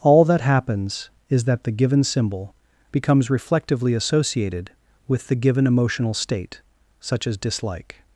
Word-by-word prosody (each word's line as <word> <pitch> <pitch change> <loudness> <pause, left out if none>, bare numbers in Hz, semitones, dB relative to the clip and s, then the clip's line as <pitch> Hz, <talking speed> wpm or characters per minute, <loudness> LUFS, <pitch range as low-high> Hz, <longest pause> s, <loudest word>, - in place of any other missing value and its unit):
All 155 +2 +8
that 170 0 +3
happens 115 -7 -1 0.2
is 130 -3 +2
that 125 -1 0
the 120 - -3
given 130 +5 +3
symbol 100 -7 -3 0.4
becomes 140 -2 +2
reflectively 135 -2 0
associated 110 - -1 0.4
with 130 -3 -2
the 135 - 0
given 135 +2 +2
emotional 120 -2 +1
state, 95 -3 -5 0.4
such - - -4
as 115 -4 -3
dislike." 105 -4 -7
125 Hz, 140 wpm, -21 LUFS, 110-135 Hz, 0.4 s, All